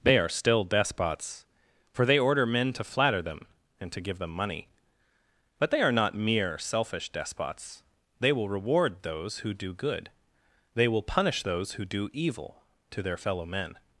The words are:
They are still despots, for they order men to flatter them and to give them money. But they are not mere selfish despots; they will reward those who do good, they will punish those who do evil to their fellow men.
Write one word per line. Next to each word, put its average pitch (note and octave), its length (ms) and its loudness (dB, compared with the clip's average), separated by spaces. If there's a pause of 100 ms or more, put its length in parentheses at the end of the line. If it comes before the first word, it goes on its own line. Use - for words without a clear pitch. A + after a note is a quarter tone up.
They C3 140 8
are E2+ 120 4
still A#2 340 4
despots, F2+ 800 -2 (460)
for B2+ 140 2
they C#3 120 6
order C#3 280 4
men A#2+ 280 0
to - 100 -8
flatter C3 380 0
them D#2+ 260 -10 (320)
and F#2 120 -8
to G2 100 -8
give F#2 160 -6
them F2 140 -6
money. F2 360 -4 (920)
But D3+ 120 2
they D4 100 2
are D#3+ 100 4
not A2+ 240 4
mere G#2 420 0
selfish - 520 -4
despots; - 760 -8 (360)
they B2+ 120 2
will A2+ 180 0
reward G2+ 540 0
those E2 360 -6
who A2 140 -4
do F#2+ 200 -6
good, F2+ 360 -6 (640)
they A#2 140 6
will A2 160 2
punish - 400 2
those F#2 300 -2
who G#2 120 -6
do G2+ 280 -4
evil C#3 500 -6 (280)
to G2+ 120 -6
their F2+ 140 -2
fellow F2+ 280 -2
men. F2+ 300 -4 (240)